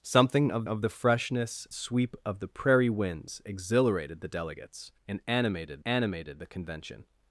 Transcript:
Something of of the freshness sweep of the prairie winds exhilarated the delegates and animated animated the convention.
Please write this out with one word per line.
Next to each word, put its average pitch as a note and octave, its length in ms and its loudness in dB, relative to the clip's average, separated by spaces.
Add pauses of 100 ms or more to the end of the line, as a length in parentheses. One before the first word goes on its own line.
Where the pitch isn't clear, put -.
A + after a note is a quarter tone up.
Something C3 460 6
of A2+ 160 -2
of G#2 160 -2
the A2 80 0
freshness A#2+ 840 0
sweep B2 500 -2
of G2 160 -6
the F#2+ 80 -6
prairie B2+ 420 4
winds F#2+ 540 -4
exhilarated F#2+ 800 0
the D#2 80 -8
delegates - 640 -8 (160)
and G2+ 180 -4
animated F#2+ 580 -2
animated F#2 540 -2
the D#2 80 -12
convention. E2 580 -10 (260)